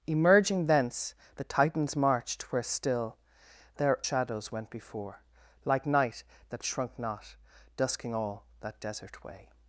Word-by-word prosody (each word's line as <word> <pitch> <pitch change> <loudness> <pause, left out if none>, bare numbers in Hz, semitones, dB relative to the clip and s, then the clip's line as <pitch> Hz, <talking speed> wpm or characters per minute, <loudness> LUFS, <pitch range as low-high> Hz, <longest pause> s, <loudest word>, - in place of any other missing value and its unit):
Emerging 185 +3 +6
thence, 145 -6 +2 0.2
the - - -8
Titans 150 +1 +2
marched 135 -3 +1
where 125 -2 +1
still 120 - -2 0.6
Their 140 -2 +2
shadows 120 -6 -2
went 110 -1 -7
before 105 -3 -11 0.4
Like 135 -1 +1
night 140 -5 +2 0.3
that - - -10
shrunk 130 -1 -3
not, 105 - -7 0.4
dusking 130 -2 -1
all 105 - -4 0.2
That 105 - -10
desert 105 0 -10
way. - - -16
130 Hz, 130 wpm, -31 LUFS, 110-145 Hz, 0.6 s, Emerging